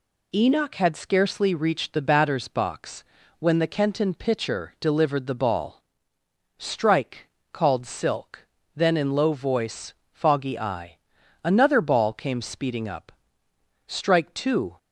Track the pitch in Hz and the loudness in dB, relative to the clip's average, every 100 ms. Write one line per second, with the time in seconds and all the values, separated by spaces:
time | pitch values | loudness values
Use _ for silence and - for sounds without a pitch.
0 | _ _ _ 202 247 302 294 - 180 151 | _ _ _ 0 2 2 -2 0 0 0
1 | - 190 196 - 202 165 160 160 - 156 | 0 2 2 0 0 0 -2 -2 -4 -4
2 | 139 147 151 135 - - 95 78 - - | 2 2 2 -2 -4 -4 -4 -6 -16 -20
3 | _ _ _ _ 165 165 165 - 208 196 | _ _ _ _ 0 2 0 0 -2 0
4 | 202 175 - 220 - 104 80 _ 160 151 | -4 -2 -2 -2 -2 -6 -6 _ 0 2
5 | 156 139 131 120 127 95 76 _ _ _ | 2 0 -4 -2 0 0 -4 _ _ _
6 | _ _ _ _ _ _ - - 220 175 | _ _ _ _ _ _ -14 0 4 4
7 | 113 - _ _ _ - 156 127 123 - | 2 -16 _ _ _ 0 2 2 -4 -4
8 | 156 113 - - _ _ _ 147 165 165 | -2 -2 -10 -20 _ _ _ 0 2 2
9 | 139 139 156 143 135 127 113 - - _ | 0 2 0 0 -2 -2 -4 -10 -18 _
10 | _ _ 160 143 135 123 107 90 87 _ | _ _ 2 2 -2 -6 -6 -8 -12 _
11 | _ _ _ _ 170 202 277 277 151 127 | _ _ _ _ 0 4 4 4 2 2
12 | 107 - 143 123 - - 135 117 110 82 | 2 -2 -6 -6 -8 -6 -6 -4 -8 -10
13 | - _ _ _ _ _ _ _ - - | -14 _ _ _ _ _ _ _ -12 -6
14 | - 180 - - 262 226 95 - _ | 2 2 2 -6 -2 0 -2 -8 _